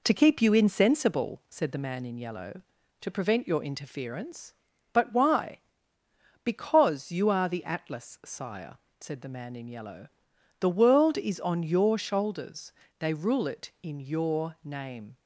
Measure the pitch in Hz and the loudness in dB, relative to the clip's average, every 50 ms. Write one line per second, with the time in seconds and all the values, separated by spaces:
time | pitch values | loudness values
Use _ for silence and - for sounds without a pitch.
0 | _ - 208 - 302 311 302 - 220 220 208 226 214 208 - - 196 226 302 - | _ 0 4 6 6 6 6 6 4 6 6 6 6 4 4 4 4 4 4 2
1 | - 226 151 143 117 107 110 - _ _ - - 165 139 135 139 139 135 127 127 | 0 -2 0 0 -4 -4 -8 -14 _ _ -8 -6 -6 -4 -4 -6 -6 -6 -6 -6
2 | 127 120 120 120 120 117 110 95 92 95 - 185 _ _ _ _ _ _ _ _ | -8 -8 -8 -10 -10 -10 -10 -10 -10 -10 -12 -14 _ _ _ _ _ _ _ _
3 | - 180 - 202 180 202 220 240 - - 165 147 - 143 139 - 147 - - 143 | -10 -6 -4 -2 0 2 2 0 2 0 -2 -2 -2 -4 -8 -8 -10 -12 -10 -8
4 | 127 117 120 151 233 349 330 - - - _ _ _ _ _ _ _ _ _ 240 | -8 -6 -6 -8 -10 -10 -12 -16 -18 -20 _ _ _ _ _ _ _ _ _ 2
5 | 240 - 208 240 269 302 311 - - - - _ _ _ _ _ _ _ _ _ | 2 2 0 2 2 4 2 0 -2 -6 -14 _ _ _ _ _ _ _ _ _
6 | _ _ _ _ _ _ _ _ _ 240 214 - - - - 311 294 185 151 135 | _ _ _ _ _ _ _ _ _ -6 -6 -6 -4 4 6 6 6 6 2 -2
7 | - - 170 175 202 214 202 185 185 175 180 180 - - 165 - _ - 139 120 | -8 -6 -2 0 2 2 2 2 0 0 -2 -4 -4 -6 -6 -6 _ -8 -10 -10
8 | - - - _ - - - - 139 120 104 95 87 - - _ _ _ _ _ | -10 -14 -20 _ -18 -18 -12 -10 -10 -10 -10 -10 -12 -12 -16 _ _ _ _ _
9 | - - 151 127 131 135 127 127 123 120 123 120 117 120 120 117 107 104 92 87 | -12 -12 -12 -10 -10 -12 -10 -10 -10 -10 -12 -12 -12 -10 -12 -10 -12 -12 -14 -14
10 | 104 - _ _ _ _ _ _ _ _ _ _ - 185 175 190 233 247 262 285 | -18 -20 _ _ _ _ _ _ _ _ _ _ 0 0 4 6 6 8 8 8
11 | 311 320 302 - - 220 185 - - 175 170 175 165 156 170 180 202 214 220 208 | 6 4 2 0 -2 -4 -4 -2 -2 -2 -2 -2 -2 0 2 4 4 4 2 0
12 | - - 202 196 202 214 190 165 131 - - - - - _ _ - _ _ _ | -2 -2 -2 0 0 -2 -4 -6 -10 -12 -14 -16 -18 -18 _ _ -20 _ _ _
13 | 160 160 160 151 160 214 262 269 190 151 120 - - - _ _ - 165 147 143 | -4 -4 -2 -2 0 0 0 0 0 -4 -6 -8 -14 -20 _ _ -10 -10 -8 -8
14 | 135 131 151 160 165 160 156 156 156 160 160 _ _ 143 143 139 135 131 127 117 | -8 -4 -4 -2 0 0 0 -2 -2 -4 -8 _ _ -10 -10 -8 -8 -10 -10 -12
15 | 107 104 127 _ _ | -14 -16 -18 _ _